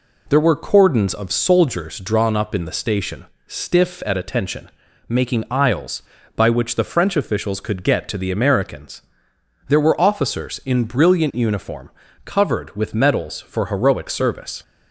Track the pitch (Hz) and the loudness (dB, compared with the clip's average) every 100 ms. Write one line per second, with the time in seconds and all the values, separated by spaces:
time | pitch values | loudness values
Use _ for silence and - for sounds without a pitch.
0 | _ _ - 147 160 156 - 202 190 127 | _ _ 0 4 4 2 4 6 6 4
1 | 98 - 98 - - 180 151 90 80 - | 0 -2 -6 -4 2 4 4 0 -8 -12
2 | 92 110 113 107 104 95 82 - - 104 | -2 2 2 0 -2 -4 -4 -6 -2 -2
3 | - 69 - _ _ - - 175 180 - | -2 -10 -16 _ _ -12 0 2 2 -2
4 | - 95 - 120 95 - - _ _ _ | -4 -4 -2 -4 -4 -8 -14 _ _ _
5 | _ 120 127 117 - 135 135 85 65 - | _ -2 0 -2 -2 0 0 0 -4 -12
6 | _ _ _ - 113 117 117 - 107 - | _ _ _ 0 2 2 -2 -4 -2 0
7 | 196 160 - 104 104 98 - 95 113 104 | 0 0 -2 -4 -2 -6 -4 -4 0 -2
8 | - 95 92 92 131 120 92 71 73 - | -2 -6 -4 0 2 2 -2 -10 -16 -20
9 | _ _ _ _ _ _ - 147 151 - | _ _ _ _ _ _ 0 2 4 4
10 | 185 202 127 - 71 - - 123 110 117 | 2 2 -4 -4 -8 -10 -2 -2 0 2
11 | 170 185 151 - 113 104 - 71 - _ | 4 4 0 0 0 0 -4 -12 -12 _
12 | _ _ - - 196 104 71 101 107 110 | _ _ -4 0 0 0 -4 -4 -2 2
13 | 139 110 78 - - - 95 98 131 101 | 2 0 -4 -12 -8 -4 -2 0 2 0
14 | - - 123 - - - - _ _ | -4 -2 -2 -2 -12 -16 -18 _ _